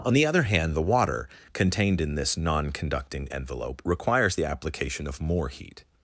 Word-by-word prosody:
On 125 0 +3
the 145 +3 +7
other 175 +2 +4
hand 85 -8 +2
the 80 - +1
water, - - +2 0.2
contained 95 -1 +2
in 75 -2 -2
this 70 +2 +1
non 75 -3 0
conducting 70 0 -5
envelope, 65 -3 -8
requires - - +2
the - - 0
application 70 - -5
of 70 +1 -9
more 80 -1 -1
heat. - - -16
80 Hz, 180 wpm, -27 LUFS, 75-100 Hz, 0.2 s, the